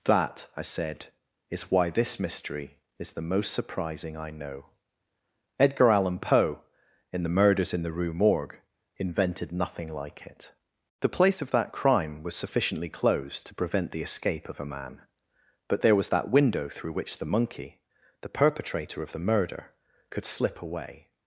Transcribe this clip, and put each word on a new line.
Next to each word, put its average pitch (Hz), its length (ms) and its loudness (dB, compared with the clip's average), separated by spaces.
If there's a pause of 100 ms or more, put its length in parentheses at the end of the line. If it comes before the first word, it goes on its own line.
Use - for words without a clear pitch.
"That," - 500 2
I 80 60 -8
said, 78 460 -2 (420)
"is - 200 -6
why 90 200 4
this 117 280 0
mystery 76 600 -6 (180)
is 85 140 -6
the 82 160 -6
most 98 240 2
surprising 80 640 -4
I 78 140 -8
know. 71 400 -10 (880)
Edgar 135 320 6
Allan 95 300 4
Poe, 92 420 2 (500)
in 90 100 -2
'The 85 140 0
Murders 98 380 4
in 87 80 -2
the 82 100 -4
Rue 85 220 -2
Morgue,' 87 460 0 (360)
invented 90 560 -2
nothing 87 380 -4
like 73 360 -10
it. - 260 -18 (500)
The 127 100 0
place 190 300 4
of 131 80 -6
that 117 240 0
crime 78 480 2
was 85 120 -2
sufficiently 87 540 0
closed 80 580 -2
to - 80 -14
prevent 90 380 -2
the 80 100 -4
escape - 460 -2
of 82 100 -10
a 73 80 -8
man; 67 360 -10 (680)
but - 140 0
there 107 140 6
was 95 120 2
that 90 220 0
window 101 400 2
through 82 240 -8
which - 240 -4
the 85 80 -6
monkey, 85 560 -2 (400)
the - 80 -10
perpetrator 90 720 0
of 78 100 -8
the 80 100 -8
murder, 98 520 0 (400)
could - 140 -6
slip - 360 0
away! 80 460 -10 (200)